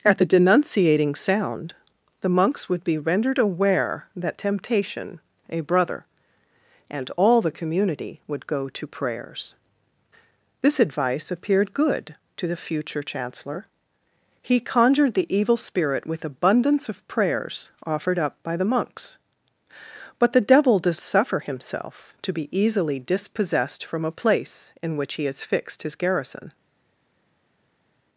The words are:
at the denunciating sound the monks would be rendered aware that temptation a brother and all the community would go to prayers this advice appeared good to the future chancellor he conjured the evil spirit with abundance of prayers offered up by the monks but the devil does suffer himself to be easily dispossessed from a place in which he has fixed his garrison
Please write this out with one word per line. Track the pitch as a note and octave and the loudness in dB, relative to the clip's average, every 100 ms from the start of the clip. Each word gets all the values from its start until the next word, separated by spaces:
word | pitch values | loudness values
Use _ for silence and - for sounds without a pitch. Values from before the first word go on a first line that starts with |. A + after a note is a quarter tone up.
at | G#3+ G3 | 4 4
the | F3+ | 4
denunciating | F3+ F3+ G3+ F#3+ G#3+ F3 D3+ D3 C#3 | 6 8 6 4 2 4 4 2 0
sound | - G3+ C#3+ A2+ E3 - _ _ _ _ | 0 0 -2 -6 -10 -16 _ _ _ _
the | F#3 | 0
monks | F3+ G3 - - | 4 2 0 -4
would | F3 | -4
be | F3 D#3 | -2 -2
rendered | D#3 F#3 B3 C4 | 0 0 0 0
aware | G#3 F3 G3 E3+ A#2 - - | 0 2 2 2 0 -4 -8
that | - F3 - | -6 -6 -4
temptation | G3+ G3+ - A3 G3 - F2+ E3+ _ _ - | -4 -4 -2 -2 -2 -8 -10 -14 _ _ -8
a | E3 | -8
brother | D3+ F3+ E3 D2+ _ _ _ _ _ _ _ _ _ | 0 0 0 -4 _ _ _ _ _ _ _ _ _
and | D3 C3 | -10 -8
all | - G#3 A#3+ | 2 4 4
the | F3 | 2
community | - D#3+ E3+ G3+ D3+ G#2+ D3+ - | -4 -4 -2 -2 -2 -8 -12 -8
would | C#3+ - | -8 -4
go | C#3+ C3+ | -4 -4
to | - C#3+ | -8 -12
prayers | - C3 A2+ - - - - _ _ _ _ _ _ _ _ _ _ | -6 -6 -6 -10 -12 -12 -14 _ _ _ _ _ _ _ _ _ _
this | C#4 C#4+ | 0 2
advice | F3+ D#3 B2+ C#3 - | 0 2 -2 -2 -4
appeared | - - G3 G3+ | -8 0 0 0
good | - D4+ C#2+ - D#3 _ - | 0 0 -2 -6 -20 _ -8
to | E3+ | -6
the | E3+ | -6
future | - D#3 D3+ D3 | -6 -6 -4 -8
chancellor | C#3 C#3 B2 - C#3+ D#3+ - _ _ _ _ _ _ _ | -8 -8 -8 -10 -10 -10 -12 _ _ _ _ _ _ _
he | - B3 | 0 0
conjured | A#3+ B3 A#3+ C#4 C#4+ | 2 4 4 6 2
the | G3 - | 2 0
evil | G3 G#3 A#3 | 0 2 0
spirit | - F3+ D3+ C3+ - | 0 -2 0 -2 -4
with | D#3+ | -6
abundance | D3+ C3 F#3 A#3+ B3+ D4 - | -8 0 4 4 4 0 -2
of | G3 - | -12 -6
prayers | - F#3+ A#2+ - - - _ | -2 0 0 -4 -12 -14 _
offered | - D3+ - F3+ | -6 -2 -2 0
up | D3 _ | -2 _
by | E3 E3+ | -6 -2
the | |
monks | G3 B3 - - - - _ _ _ _ _ - - - - _ | 0 0 -2 -8 -10 -10 _ _ _ _ _ -20 -20 -20 -20 _
but | A#3+ | 2
the | B3+ | 4
devil | G#3 C4+ C#4 G3+ | 6 6 6 2
does | F3+ E3 | 2 -2
suffer | - G3 - D#3 | 0 0 2 -4
himself | - C3 - - - - - _ | -4 -10 -8 -8 -8 -14 -20 _
to | - | -6
be | D#3+ D3 | -6 -4
easily | F#3+ A3 G#3+ D#3 C3+ | 0 2 2 0 -2
dispossessed | B2+ F#3+ - - F#3 D3 C3+ - | -2 -4 -2 -4 0 0 0 -6
from | - D#3+ | -8 -4
a | D#3+ | -4
place | D#3 A#3 D#3+ C3+ - - _ | 0 2 2 0 -12 -14 _
in | E3 D3+ | -6 -4
which | C#3 | -4
he | - | -4
has | C#3 C#3 | -4 -4
fixed | - F#3 - - | -2 -2 -2 -10
his | D#3 | -10
garrison | - F3 F3+ C3 - - _ _ _ _ _ _ _ _ _ _ _ _ _ _ _ _ | -4 -2 -2 -4 -12 -16 _ _ _ _ _ _ _ _ _ _ _ _ _ _ _ _